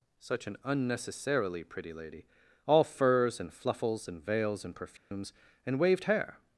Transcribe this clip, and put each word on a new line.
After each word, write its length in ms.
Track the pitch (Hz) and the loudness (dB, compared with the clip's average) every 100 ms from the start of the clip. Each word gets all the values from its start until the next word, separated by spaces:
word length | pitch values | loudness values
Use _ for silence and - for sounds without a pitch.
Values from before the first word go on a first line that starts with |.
| _ _ | _ _
Such 280 | - 120 - | -6 -6 -6
an 100 | 98 | -10
unnecessarily 1000 | 131 139 123 120 - - - 139 98 87 | -2 -2 0 -2 -6 -8 -2 0 0 -4
pretty 300 | 80 - 82 | -8 -10 -10
lady, 320 | 80 80 78 - _ _ _ | -10 -12 -14 -18 _ _ _
all 180 | - 156 | 4 6
furs 560 | - - 135 127 120 - | 6 4 6 6 4 0
and 120 | 85 | -10
fluffles 560 | - 127 113 120 110 - | -4 -4 -2 -2 -2 -6
and 160 | 85 | -8
veils 400 | - 110 107 101 | -2 0 0 -2
and 120 | 90 | -8
perfumes 580 | 87 90 - _ 98 98 _ - _ | -10 -12 -14 _ -8 -8 _ -20 _
and 140 | - 131 | -4 2
waved 260 | 180 185 | 4 4
hair! 340 | - 208 - - _ | 2 0 0 -10 _